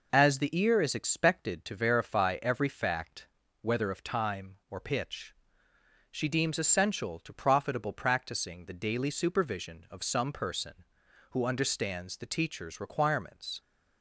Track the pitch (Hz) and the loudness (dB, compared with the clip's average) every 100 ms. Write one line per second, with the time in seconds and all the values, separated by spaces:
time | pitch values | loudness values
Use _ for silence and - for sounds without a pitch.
0 | _ 135 143 135 143 170 214 226 151 110 | _ 6 6 4 -2 2 4 4 2 0
1 | - - 165 185 - 82 - 101 113 120 | -4 4 2 2 -6 -6 -8 0 4 4
2 | - 107 92 92 123 123 139 - 101 82 | 2 2 2 2 -2 0 -2 0 -2 -2
3 | 80 - - _ _ _ 107 117 104 95 | -6 -16 -20 _ _ _ -2 0 0 -4
4 | - 120 107 98 95 95 _ 95 - 131 | -4 -2 -2 -4 -10 -20 _ -10 -4 -4
5 | 87 - - _ _ _ _ _ _ _ | -4 -10 -14 _ _ _ _ _ _ _
6 | _ - 151 160 160 156 156 - 196 - | _ -4 0 2 2 0 2 4 4 0
7 | 104 82 - - 139 139 - 123 104 - | -6 -6 -12 0 4 4 4 -4 -4 -2
8 | 127 127 - 120 - 87 87 90 107 120 | 0 0 -2 -8 -6 -10 -12 -4 -2 0
9 | 143 - 170 190 151 92 - 82 - 95 | -2 0 0 2 0 -4 -6 -12 -16 -8
10 | - 120 135 - 95 80 80 - - _ | -2 0 0 -2 -4 -4 -8 -14 -20 _
11 | _ - _ 127 123 127 135 - 104 90 | _ -20 _ -2 0 0 -2 -2 -4 -4
12 | 90 - - - 160 - 82 - - - | -8 -12 -6 -2 -2 -4 -10 -10 -8 0
13 | 151 143 90 - - - _ _ _ _ | 0 0 -4 -14 -12 -12 _ _ _ _